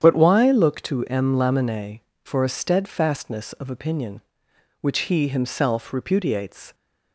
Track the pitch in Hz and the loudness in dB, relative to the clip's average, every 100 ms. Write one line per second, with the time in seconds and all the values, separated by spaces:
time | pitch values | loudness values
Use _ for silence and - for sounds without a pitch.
0 | 160 160 165 208 254 262 160 - - 131 | 4 6 6 6 4 4 2 0 -6 -4
1 | - 131 135 131 127 135 123 110 101 110 | -2 0 2 2 2 0 -2 -4 -8 -14
2 | _ _ - 135 131 - - 180 196 - | _ _ -6 -2 -2 -4 0 0 0 -2
3 | 160 143 - 107 - - 127 131 156 160 | -2 -2 -8 -10 -10 -12 -10 -8 -6 -4
4 | 113 104 _ _ _ _ _ _ 143 - | -6 -10 _ _ _ _ _ _ -4 -2
5 | - 175 143 131 123 - 135 117 - 131 | 0 0 2 0 -4 0 0 0 -4 -8
6 | - 196 170 104 101 - - _ _ _ | -2 0 0 -2 -6 -14 -20 _ _ _
7 | _ | _